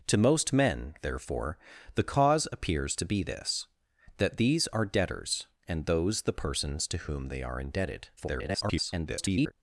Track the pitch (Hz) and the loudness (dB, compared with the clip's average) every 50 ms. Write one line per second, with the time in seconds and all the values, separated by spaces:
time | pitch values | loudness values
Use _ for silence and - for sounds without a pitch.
0 | - - - 104 107 127 160 151 - - 131 135 139 123 73 60 60 73 76 - | 2 4 4 6 6 6 6 4 2 2 4 4 4 4 2 -2 -6 -10 -10 -6
1 | - 69 64 64 - - 69 60 58 71 80 _ - - - - - - - - | -6 -4 -4 -4 -4 -4 -4 -2 -2 -4 -6 _ -14 -20 -20 -20 -20 -6 -2 -2
2 | 104 - - 139 139 143 151 156 - - - - - - 82 71 67 71 - - | -2 2 4 4 6 6 6 4 2 -4 -6 -6 -2 -2 0 0 0 -2 -2 -4
3 | - 87 104 101 87 - - - - - - - - _ _ _ _ _ _ _ | -2 0 0 0 0 -2 -6 -6 -6 -6 -6 -6 -8 _ _ _ _ _ _ _
4 | _ - - - 101 92 - - 113 123 151 170 - - - 110 110 101 - 104 | _ -20 -2 0 0 0 2 2 2 4 4 2 0 -2 0 -2 -2 2 2 2
5 | 90 - - 50 - - - - - _ _ _ _ - 85 80 71 - 85 82 | 2 2 -2 -8 -4 -4 -4 -6 -6 _ _ _ _ -4 -4 -2 2 2 2 4
6 | 85 98 107 - - - - - - 76 69 - - 73 71 71 - - - 85 | 4 2 0 0 -2 -2 -2 -2 -4 -2 -2 -2 -2 -2 -2 -4 -4 -4 -4 -6
7 | - - 73 69 65 67 67 65 65 62 62 64 67 69 - 95 95 71 - - | -4 -4 -4 -4 -4 -6 -6 -6 -6 -6 -6 -6 -6 -4 -2 -2 -2 -2 -4 -10
8 | - - _ - - - 71 64 - - 98 - - 104 - - - - - 87 | -12 -18 _ -10 -6 -4 -4 -4 -2 -2 -2 -2 0 0 0 0 -2 -2 -4 -4
9 | 80 76 - - - 98 95 87 147 - _ _ | -4 -4 -4 -2 0 2 4 4 2 2 _ _